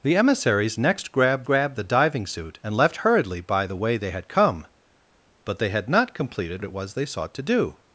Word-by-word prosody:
The 150 +5 +3
emissaries 115 - +3
next 115 - 0
grabbed 130 0 +2
grabbed 140 0 +1
the 105 - -5
diving 125 +3 +2
suit 85 -3 -9
and 105 -1 -5
left 155 +7 +4
hurriedly 215 - +2
by 95 +2 -1
the 95 - -8
way 110 +5 -1
they 100 -3 -6
had - - -9
come. - - +2 0.8
But - - -6
they - - 0
had - - -3
not 230 +1 +3
completed 100 - -6
it 100 - -8
was 95 +1 -8
they 135 +2 -3
sought 145 - -7
to - - -8
do. 240 +2 0
120 Hz, 210 wpm, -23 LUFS, 100-150 Hz, 0.8 s, left